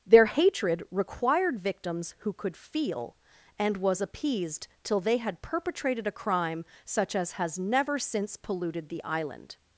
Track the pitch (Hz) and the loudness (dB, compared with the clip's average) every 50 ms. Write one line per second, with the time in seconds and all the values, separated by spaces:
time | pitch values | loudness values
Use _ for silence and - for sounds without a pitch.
0 | _ 180 220 226 226 214 - 277 339 392 - - - 180 165 170 170 - 180 190 | _ 10 10 10 10 8 4 4 4 4 4 4 0 0 0 -2 -4 -6 -2 -4
1 | 190 - - - 240 247 294 349 381 359 269 202 175 196 185 _ - 175 170 170 | -2 -4 -4 0 2 2 4 4 2 0 -2 -2 -4 -4 -4 _ -6 -6 -4 -4
2 | 170 - - _ - 214 190 - - 190 156 - - - - 208 311 214 160 123 | -6 -8 -12 _ -6 -6 -6 -4 -6 -6 -6 -8 -20 -6 -4 -2 -2 -2 -4 -4
3 | 120 - _ _ _ _ - - - - _ - 208 208 202 190 185 190 185 160 | -8 -10 _ _ _ _ -20 -20 -20 -20 _ -2 -2 0 0 2 2 0 2 2
4 | 202 - - - - 302 254 202 175 160 151 - - _ _ _ _ - 220 196 | -2 -6 -6 -4 -2 -2 0 0 -2 -4 -6 -10 -14 _ _ _ _ -2 -2 0
5 | 170 214 233 240 233 220 175 - - - - 339 - 359 - - - 269 254 226 | 2 2 0 0 0 -4 -6 -8 -8 -6 -6 -4 -4 -4 -6 -2 -2 -2 -2 -2
6 | 202 208 - - - 214 190 180 170 160 160 165 165 - - - _ - - 226 | -4 -6 -6 -4 -2 0 0 0 0 -2 -4 -6 -8 -12 -18 -20 _ -4 -2 -2
7 | 196 - - 196 175 - - - 180 165 151 180 185 196 240 262 277 294 285 269 | -2 0 -2 -4 -2 -4 -4 -4 -4 -4 -4 -4 -2 0 0 0 2 0 -2 -4
8 | - - - 208 202 208 - - - - 196 180 175 170 160 170 156 143 170 160 | -4 -4 -4 -4 -4 -4 -8 -12 -6 -6 -4 -2 -2 -4 -4 -6 -8 -8 -10 -8
9 | - - 160 160 160 139 - 55 - - - _ _ _ _ | -6 -4 -4 -4 -4 -6 -8 -12 -16 -18 -20 _ _ _ _